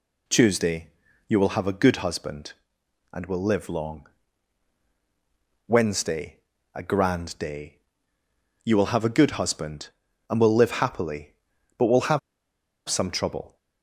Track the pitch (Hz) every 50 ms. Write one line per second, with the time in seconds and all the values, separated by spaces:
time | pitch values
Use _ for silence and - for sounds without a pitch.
0 | _ _ _ _ _ _ - - 123 107 90 - - 85 82 80 80 - _ _
1 | _ _ _ _ _ _ 110 101 98 95 - 113 92 98 95 92 - 131 117 -
2 | - 90 82 - - 76 73 73 73 - - _ _ _ _ _ _ _ _ _
3 | _ _ - 85 90 90 95 90 95 107 104 87 - - 85 80 76 78 78 73
4 | 71 _ _ _ _ _ _ _ _ _ _ _ _ _ _ _ _ _ _ _
5 | _ _ _ _ _ _ _ _ _ _ _ _ _ - 110 117 117 107 98 -
6 | - - 80 78 82 82 - _ _ _ _ _ _ _ _ - 90 - 104 98
7 | 95 92 90 87 85 82 - _ 85 76 73 73 73 73 _ _ _ _ _ _
8 | _ _ _ _ _ _ _ _ _ _ _ _ _ 113 110 101 98 98 117 113
9 | 107 113 113 - 151 - - - 92 - - - 78 76 76 73 - - _ _
10 | _ _ _ _ _ _ 110 113 113 110 110 113 120 113 - - 135 127 - -
11 | 92 78 76 76 78 _ _ _ _ _ _ _ _ _ _ _ 123 110 120 127
12 | - - 156 143 _ _ _ _ _ _ _ _ _ _ _ _ _ - - -
13 | 101 90 - - 101 85 - - - - _ _ _ _ _ _